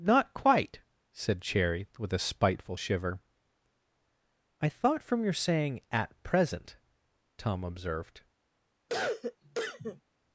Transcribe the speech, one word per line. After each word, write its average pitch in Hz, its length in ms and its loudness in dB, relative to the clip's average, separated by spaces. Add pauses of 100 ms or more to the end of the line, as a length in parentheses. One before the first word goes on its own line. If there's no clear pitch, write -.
Not 226 300 4
quite!' - 480 2 (300)
said - 320 -2
Cherry, 90 440 0 (120)
with 98 160 -2
a 92 40 0
spiteful - 600 0
shiver. 92 480 -2 (1400)
'I 151 80 0
thought 285 340 2
from 233 220 -2
your 208 80 0
saying 151 480 0 (100)
"at - 320 -4
present"' - 540 0 (640)
Tom 92 260 -2
observed. 87 600 -6 (2000)